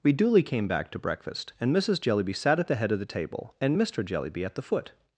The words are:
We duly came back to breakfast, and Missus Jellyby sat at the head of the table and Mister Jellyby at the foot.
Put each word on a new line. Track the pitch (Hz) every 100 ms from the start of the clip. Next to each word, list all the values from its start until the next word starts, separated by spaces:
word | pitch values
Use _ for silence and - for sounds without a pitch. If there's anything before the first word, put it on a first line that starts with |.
We | 143
duly | 143 226 220
came | 151 120 101
back | 82 -
to | 98
breakfast, | - 82 - - - _
and | 120
Missus | 180 196 190
Jellyby | 123 104 95
sat | 92 143 160
at | -
the | 123
head | 110
of | 104
the | 101
table | - 78 - - _
and | 135 165
Mister | 226 -
Jellyby | 92 85 71 80
at | 92
the | -
foot. | - 202 - _ _